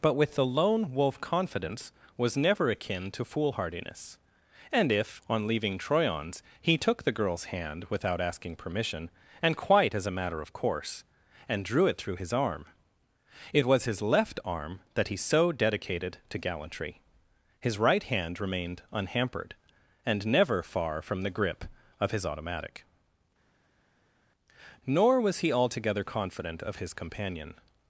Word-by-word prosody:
But 155 -1 +5
with 150 0 +3
the 140 -2 +4
Lone 190 - +3
Wolf 140 0 +2
confidence 175 +1 -3 0.3
was 120 +1 +1
never 185 +9 +4
akin 95 -1 -4
to 125 - -5
foolhardiness; 150 +1 -4 0.5
and - - +4
if 105 +1 0
on 110 -2 +1
leaving 110 -3 0
Troyon's - - 0 0.2
he 165 - +5
took 230 +8 +1
the - - +3
girl's 105 -7 -1
hand 85 -2 -7
without 90 0 -1
asking 85 -1 -4
permission 85 -3 -4 0.3
and 165 -2 +4
quite 200 - +6
as 105 -1 -2
a 95 -2 -3
matter 90 -4 -3
of 75 - -12
course, - - -3 0.5
and 100 -1 -1
drew 155 - +4
it - - +2
through 95 -3 -6
his 90 -2 -7
arm - - 0 0.9
it 145 -4 +5
was 135 -1 +5
his 110 -5 -2
left 210 - +3
arm 85 +1 -6
that - - +1
he 100 - -4
so 160 - +5
dedicated 95 - -1
to - - -5
gallantry; - - -6 0.6
his 115 -4 -1
right 190 - +5
hand 90 -9 -2
remained 90 -3 -4
unhampered, 110 +5 -2 0.5
and 105 -1 +1
never 110 - +4
far 80 -1 -3
from 95 - -4
the 100 - -1
grip 90 - -2 0.3
of - - 0
his - - -1
automatic. 75 +2 -7 2.0
Nor 215 - +6
was 200 -6 +2
he 165 - +2
altogether 115 -4 +1
confident 90 -6 -5
of - - -7
his - - -6
companion. 85 -2 -8
105 Hz, 150 wpm, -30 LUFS, 90-140 Hz, 2.0 s, quite